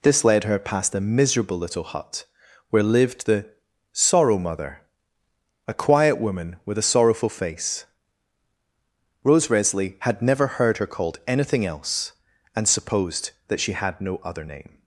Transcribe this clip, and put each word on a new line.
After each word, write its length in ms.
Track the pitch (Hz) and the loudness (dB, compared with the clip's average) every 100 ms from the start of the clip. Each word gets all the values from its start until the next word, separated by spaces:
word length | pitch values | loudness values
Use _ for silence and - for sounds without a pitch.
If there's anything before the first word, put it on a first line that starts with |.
This 200 | 143 143 | 4 4
led 220 | 117 107 | 4 4
her 120 | 104 101 | 2 -2
past 380 | - 101 - | -2 -4 -4
a 60 | 101 | -4
miserable 560 | 101 120 139 123 98 90 | -2 0 2 0 -2 -6
little 260 | 85 87 | -6 -8
hut 420 | 80 73 - - - _ _ _ _ | -8 -10 -10 -14 -14 _ _ _ _
where 140 | 110 | 0
lived 440 | 104 117 127 - - | 4 4 2 0 0
the 200 | 107 - _ _ _ _ | 0 -2 _ _ _ _
"Sorrow 460 | - - 180 139 101 | -2 2 4 4 2
mother," 440 | 87 80 71 - _ _ _ _ _ _ _ _ - | -2 -6 -10 -12 _ _ _ _ _ _ _ _ -10
a 60 | |
quiet 440 | - - 147 151 - | -4 2 4 4 2
woman 380 | 110 92 85 90 | -2 -4 -8 -12
with 140 | - 104 | -6 -2
a 40 | |
sorrowful 480 | - 123 117 110 113 | 2 4 4 4 -2
face. 560 | - 90 78 - - - _ _ _ _ _ _ _ _ _ _ _ _ _ | -4 -6 -6 -8 -8 -12 _ _ _ _ _ _ _ _ _ _ _ _ _
Rose 240 | 135 160 - | 4 4 4
Resli 480 | 110 101 98 95 - | 2 2 -2 -4 -4
had 220 | 123 104 | -4 0
never 260 | 120 135 135 | 0 2 0
heard 300 | - 120 107 | 2 0 0
her 80 | 101 | -4
called 340 | - 85 - - | -4 -6 -6 -4
anything 380 | 127 139 127 95 | -2 0 -2 -2
else, 480 | 76 - - - _ _ _ _ - | -6 -8 -6 -8 _ _ _ _ -4
and 120 | 107 | -2
supposed 640 | - - 104 90 - - _ _ | -2 0 -2 -2 -6 -10 _ _
that 120 | 92 | -6
she 140 | - | -4
had 260 | 92 98 90 | -4 -6 -4
no 200 | 95 92 | -8 -6
other 220 | 90 82 | -8 -10
name. 260 | 76 71 - _ | -12 -16 -18 _